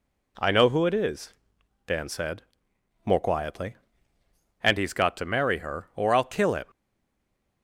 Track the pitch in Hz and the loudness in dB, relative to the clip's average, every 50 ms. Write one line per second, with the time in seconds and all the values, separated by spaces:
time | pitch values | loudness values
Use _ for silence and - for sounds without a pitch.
0 | _ _ _ _ _ _ _ - - 196 196 107 123 123 127 156 170 175 190 220 | _ _ _ _ _ _ _ -2 0 4 6 6 6 6 4 2 0 0 0 0
1 | 196 127 73 - - - _ _ _ _ _ _ _ _ _ _ _ - 90 80 | -2 -2 -4 -8 -14 -20 _ _ _ _ _ _ _ _ _ _ _ -4 -4 -4
2 | 73 71 - - 85 78 92 101 _ _ _ _ _ _ _ _ _ _ _ _ | -4 -8 -6 -6 -6 -6 -6 -10 _ _ _ _ _ _ _ _ _ _ _ _
3 | _ 98 95 85 - - 85 76 78 76 - - 90 104 - _ _ _ _ _ | _ 2 2 2 2 0 -2 -2 -2 -6 -8 -8 -10 -10 -10 _ _ _ _ _
4 | _ _ _ _ _ _ _ _ _ _ _ _ - 107 110 101 98 85 - - | _ _ _ _ _ _ _ _ _ _ _ _ 0 0 2 2 -2 -4 0 0
5 | 95 87 - - 90 85 104 127 143 127 92 78 73 76 71 85 - _ _ - | 0 0 0 -4 -6 -4 -2 0 0 0 -2 -2 -4 -8 -8 -8 -10 _ _ -2
6 | 104 107 117 127 131 - - - 202 175 107 73 - _ _ _ _ _ _ _ | 0 2 2 2 2 0 -2 0 0 0 0 -2 -6 _ _ _ _ _ _ _
7 | _ _ _ _ _ _ _ _ _ _ _ _ | _ _ _ _ _ _ _ _ _ _ _ _